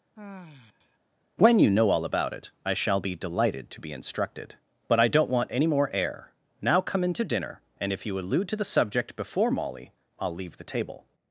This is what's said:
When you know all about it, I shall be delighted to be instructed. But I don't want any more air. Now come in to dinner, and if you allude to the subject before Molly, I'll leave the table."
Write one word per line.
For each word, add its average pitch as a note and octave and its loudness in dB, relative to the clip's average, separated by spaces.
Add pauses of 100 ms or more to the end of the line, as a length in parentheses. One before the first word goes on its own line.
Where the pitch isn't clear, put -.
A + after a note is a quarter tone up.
(1400)
When A3+ 8
you A#2 8
know G#2+ 6
all E2 2
about E2 -2
it, - -14 (140)
I F#2+ -2
shall G2 0
be F#2 -4
delighted F2 -2
to - -14
be D2+ -10
instructed. - -8 (320)
But A2+ 4
I A#2 6
don't B2+ 2
want A#2+ 2
any C#3+ 2
more C#3+ 2
air. - -4 (280)
Now C#3 2
come F#3 -2
in F3+ 0
to A3+ -2
dinner, A2 -4 (180)
and G2 -2
if F#2+ -6
you G2 -2
allude A2 -2
to - -4
the G#2 -4
subject B2 0
before G3 -2
Molly, C#2 -4 (260)
I'll F#2 -2
leave F2+ -8
the - -16
table." - -6 (260)